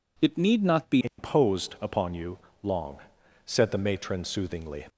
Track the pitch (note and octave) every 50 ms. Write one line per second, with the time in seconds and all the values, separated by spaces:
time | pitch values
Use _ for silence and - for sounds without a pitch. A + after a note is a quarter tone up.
0 | _ _ _ _ - D3+ - - F3 G3+ A#3 A3 G3+ F3+ E3 D#3+ - _ - C3
1 | - - _ - - - - D#3 C#3 G#2 G2 F2+ - - - - G#2+ G#2 - G#2+
2 | F#2 F2 F2 E2 E2+ F2 F2+ - _ _ _ _ - G2+ F#2+ F2 D#2 C#2+ C#2+ D2
3 | - - _ _ _ _ _ _ _ - - - A#2 G#2+ - G2 G2 G2+ G2 F#2
4 | - - G2+ F2+ E2+ - - G#2 F#2+ F2 F2+ E2 D#2+ D#2 D2 D2 - - _